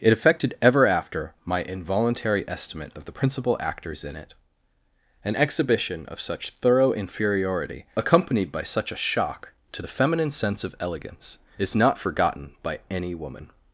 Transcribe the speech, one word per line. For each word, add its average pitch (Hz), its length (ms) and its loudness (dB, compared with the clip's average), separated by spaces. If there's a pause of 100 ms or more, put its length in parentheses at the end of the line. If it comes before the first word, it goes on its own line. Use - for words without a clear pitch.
It 110 100 8
affected 143 520 4
ever 123 240 8
after 82 460 -2 (120)
my 90 160 -2
involuntary 98 840 0
estimate - 500 -8
of - 80 -14
the - 60 -12
principal 127 500 0
actors 78 460 -6
in 71 100 -8
it. - 180 -14 (920)
An 104 100 0
exhibition 123 720 0
of - 160 -10
such - 300 -6
thorough 127 420 4
inferiority, 95 920 -2 (140)
accompanied 117 520 2
by 78 140 -6
such - 300 -2
a - 80 -6
shock - 500 -4 (220)
to - 80 -10
the - 100 -10
feminine 156 420 0
sense 101 340 -2
of 95 140 -8
elegance, - 600 -8 (200)
is 98 180 0
not 113 200 6
forgotten 76 540 0 (100)
by 78 200 -6 (100)
any 90 240 -4
woman. 73 360 -12 (220)